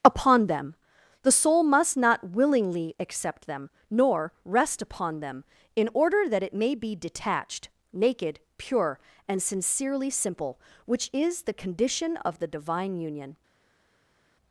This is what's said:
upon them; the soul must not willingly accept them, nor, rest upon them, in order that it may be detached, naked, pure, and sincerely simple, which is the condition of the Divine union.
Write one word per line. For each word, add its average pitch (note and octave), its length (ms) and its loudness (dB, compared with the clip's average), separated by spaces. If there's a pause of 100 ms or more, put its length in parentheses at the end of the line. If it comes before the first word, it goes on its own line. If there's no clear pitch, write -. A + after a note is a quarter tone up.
upon B3 440 6
them; D3 280 -4 (460)
the C4 100 4
soul D#4 300 4
must D4+ 340 4
not A#3 360 0
willingly G3 680 0
accept - 460 -8
them, C#3 240 -10 (220)
nor, G#3+ 420 2 (120)
rest A#3+ 360 0
upon E3 380 -6
them, C#3 240 -10 (320)
in A3+ 180 2
order F4 360 2
that G3 160 0
it - 80 -10
may A#3 240 0
be G#3+ 180 -6
detached, - 760 -6 (240)
naked, F#3 460 0 (180)
pure, E3+ 440 -2 (260)
and F#3+ 160 -2
sincerely C4+ 680 -2
simple, E3 500 -6 (240)
which - 280 -2
is E4 300 0
the G#3+ 100 -4
condition B3+ 680 -2
of E3+ 200 -6
the E3 80 -4
Divine E3 480 -4
union. D3+ 420 -8 (1160)